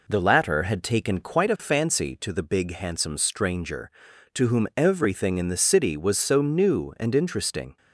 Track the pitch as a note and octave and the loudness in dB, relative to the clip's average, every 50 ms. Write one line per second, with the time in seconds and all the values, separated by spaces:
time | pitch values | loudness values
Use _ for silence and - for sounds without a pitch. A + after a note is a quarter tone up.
0 | _ - G#2+ G2+ F2 G2 A#2+ D3+ D#3+ - D#2 D2+ D#2 F#2 A2 F#2 - - A#2+ A2+ | _ -2 -2 2 4 6 6 6 4 2 0 0 0 0 -2 -4 -2 0 -2 0
1 | - - F#2+ F2+ - - - D#3+ F#3 A3+ A3 - - - D#3 C#3+ D#3+ E3 - - | 0 0 -2 -2 -4 -2 0 0 2 2 0 -4 -2 0 0 0 2 0 0 -2
2 | E2+ C#2 C2 - - G#2 E2+ F#2 E2 D2+ G2+ F#2+ F2+ F2 F2 - G2 F2 E2 - | -2 -4 -6 -8 -8 -4 -4 -4 -2 0 0 0 0 -2 -6 -8 -6 -6 -4 -4
3 | - D#2+ D2+ D2 - - - - G#2+ F#2 F2+ F2+ E2+ D#2+ D#2 B1 A1 - _ - | -4 -4 -2 -2 -4 -4 -2 -2 -2 -2 0 -2 -4 -6 -8 -10 -10 -14 _ -20
4 | - - - - - _ _ - B2+ A#2 B2 A#2 G#2+ - _ - D3+ F#3 G3 F3+ | -20 -20 -20 -20 -20 _ _ 0 2 2 2 2 0 0 _ 2 2 2 2 2
5 | C#3+ G#2 F#2 - G#2 F#2+ F#2 F2+ F2 F2+ F2+ - - - - F#3+ D3 F#2 D2+ D2 | 0 -2 -2 -2 -2 -2 0 0 -2 -2 0 0 2 4 4 2 2 0 -2 0
6 | D#2+ G2+ G#2 - - - C3+ C#3+ C#3+ D3 D3+ E3+ G3+ G3+ E3 F#2 C#2+ C#2 - - | 0 0 0 0 0 2 2 2 2 2 2 2 2 2 2 0 -2 -6 -8 -4
7 | A2+ A#2 A#2 C#3+ F3 E3+ - G#2 - - - D2 B1+ C2 - _ _ _ | -4 0 2 0 0 0 -4 -4 -4 -4 -6 -6 -10 -10 -14 _ _ _